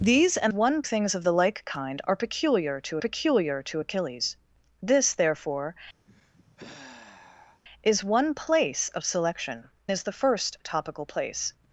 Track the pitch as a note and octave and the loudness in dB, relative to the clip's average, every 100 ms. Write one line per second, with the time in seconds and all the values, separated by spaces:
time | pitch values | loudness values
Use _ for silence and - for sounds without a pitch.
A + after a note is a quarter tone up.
0 | G3 B3+ F4 - A3 G3+ A#3 D#4 - A3 | 6 6 6 4 2 2 2 2 0 0
1 | G#3 F#3 F3 F3 F#3 A3 - C#3+ C3+ C3+ | 0 2 2 4 2 0 -10 -8 -6 -6
2 | - F#3+ A#3 - D#4 A3 D3+ C#3 - D#3 | -2 -2 -2 -2 2 2 0 -6 -6 -4
3 | A3+ - D#4+ B3+ D#3 C#3 - D#3+ D3+ F#3+ | -4 -2 2 2 2 -4 -4 -6 -4 -4
4 | E3 B2 - - _ _ _ _ F#3 C#4 | -4 -6 -8 -10 _ _ _ _ 2 2
5 | B3+ - E3 D3+ D#3+ C#3 C#3+ - - _ | 2 2 2 2 -4 -4 -6 -10 -20 _
6 | _ - _ _ _ _ - - - - | _ -20 _ _ _ _ -20 -18 -20 -20
7 | - - - - - _ - - A3 G#3 | -20 -20 -20 -20 -20 _ -20 -2 2 2
8 | G3 A3+ D4+ D4 - D#4+ F3+ B2+ - F3 | 2 2 2 -2 2 2 2 -2 -4 -4
9 | - F3+ E3+ E3+ - A#2 - _ - F#3+ | -4 0 -2 -2 -8 -10 -14 _ -6 -4
10 | - - C4+ G#3+ - - - D#3 D#3 D3+ | -4 0 0 2 -2 -8 -6 -4 -4 -12
11 | D3 E3+ C3+ - - _ _ | -8 -6 -6 -6 -8 _ _